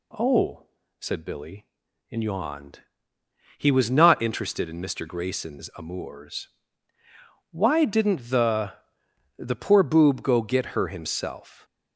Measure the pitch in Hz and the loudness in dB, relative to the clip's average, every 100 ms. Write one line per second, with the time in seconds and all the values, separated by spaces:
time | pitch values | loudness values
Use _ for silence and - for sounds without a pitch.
0 | _ - 247 233 78 71 _ _ _ _ | _ -4 2 2 2 -4 _ _ _ _
1 | - 87 82 76 78 101 _ _ _ _ | -8 -6 -6 -8 -10 -14 _ _ _ _
2 | _ 117 107 98 76 71 71 - _ _ | _ -6 -4 -4 -6 -10 -14 -20 _ _
3 | _ _ _ _ _ _ 143 131 113 131 | _ _ _ _ _ _ 2 2 2 6
4 | 170 156 113 107 104 - 82 82 92 - | 6 6 0 -4 -6 -4 -4 -4 -8 -8
5 | 82 87 92 - 82 90 80 - 82 92 | -8 -4 -4 -4 -10 -12 -14 -12 -10 -8
6 | 73 71 73 - - _ _ _ _ _ | -8 -12 -14 -14 -14 _ _ _ _ _
7 | _ - - _ _ 160 220 320 277 214 | _ -20 -20 _ _ 0 2 4 2 2
8 | 208 165 117 127 117 110 101 - _ _ | 2 0 0 2 2 0 -2 -10 _ _
9 | _ _ _ - 120 123 - 202 143 160 | _ _ _ -14 -8 -6 4 4 6 6
10 | 151 131 - 120 107 131 - 113 90 90 | 6 4 2 0 2 -2 -2 -4 -2 -4
11 | 80 - 80 65 - - _ _ _ | -8 -6 -6 -10 -16 -20 _ _ _